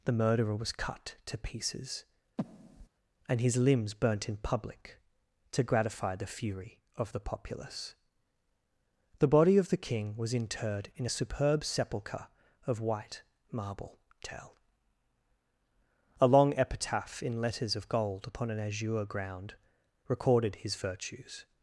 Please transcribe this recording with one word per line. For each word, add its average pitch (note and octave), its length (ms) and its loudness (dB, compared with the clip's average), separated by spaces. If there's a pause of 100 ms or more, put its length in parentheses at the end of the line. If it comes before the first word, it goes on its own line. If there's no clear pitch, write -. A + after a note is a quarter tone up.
The B2+ 60 2
murderer A2+ 440 4
was G#2+ 160 -4
cut - 440 -8 (100)
to - 120 -8
pieces, - 680 -8 (1200)
and B2+ 120 2
his A#2+ 160 2
limbs B2 380 4
burnt G#2+ 340 0
in G#2+ 80 -4
public, - 640 -6 (520)
to C#3+ 100 2
gratify A2 540 0
the G#2 100 -6
fury G2 560 -8 (140)
of A2+ 160 -4
the - 80 -4
populace. - 760 -10 (1200)
The D3+ 100 6
body D#3+ 280 8
of F#3+ 140 4
the F#3 60 4
king G#2+ 400 -4
was A2+ 180 -2
interred G#2+ 600 -4
in B2+ 120 -4
a A#2 60 -2
superb D3 540 0
sepulchre - 640 -4 (400)
of A2+ 140 -2
white A2 420 -4 (280)
marble; G2+ 480 -8 (240)
tell - 340 -14 (1600)
a C3 60 8
long C#3 280 8
epitaph - 680 -2
in A#2 180 -4
letters A#2 340 -2
of G#2 120 -8
gold G2+ 400 -2
upon A#2 240 -6
an G#2+ 80 -4
azure G#2+ 460 -2
ground F#2+ 500 -8 (540)
recorded A#2 480 2
his - 180 -6
virtues. - 720 -10 (180)